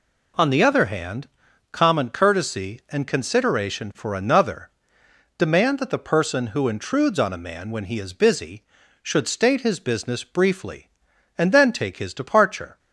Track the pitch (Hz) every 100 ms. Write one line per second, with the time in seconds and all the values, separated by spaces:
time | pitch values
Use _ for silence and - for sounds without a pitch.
0 | _ _ _ - 156 131 254 277 113 101
1 | 87 110 - _ _ _ _ - 165 160
2 | 120 - 196 196 - 101 95 113 _ 147
3 | 139 143 120 240 247 127 101 - 104 -
4 | 110 95 101 170 139 80 - _ _ _
5 | _ _ _ - 160 165 247 277 269 127
6 | - 156 151 135 120 147 127 107 - 277
7 | 302 175 104 90 87 85 101 110 95 113
8 | 92 90 226 208 80 101 _ _ _ _
9 | - 160 117 - 233 277 233 175 - 113
10 | - 123 - - 190 185 98 71 _ _
11 | _ _ _ - 175 269 269 - 104 -
12 | 95 - 123 214 202 - 85 - _